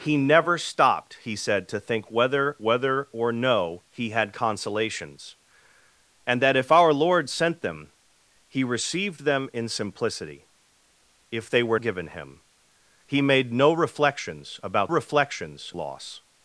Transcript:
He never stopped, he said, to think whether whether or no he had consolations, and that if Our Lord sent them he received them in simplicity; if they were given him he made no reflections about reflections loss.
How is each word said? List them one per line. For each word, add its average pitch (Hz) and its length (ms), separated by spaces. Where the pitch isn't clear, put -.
He 151 160
never 160 400
stopped, 123 640
he 110 120
said, 101 320
to 107 120
think 110 300
whether 139 500
whether 127 520
or 117 220
no 107 580
he 120 200
had 107 240
consolations, 104 1000
and 123 160
that 135 160
if 127 120
Our 165 220
Lord 156 380
sent 165 320
them 78 300
he 131 160
received 143 640
them 139 300
in 117 160
simplicity; 92 760
if 113 180
they 123 140
were 113 180
given 90 280
him 69 340
he 143 160
made 135 320
no 143 180
reflections 139 880
about 101 320
reflections 143 880
loss. 73 500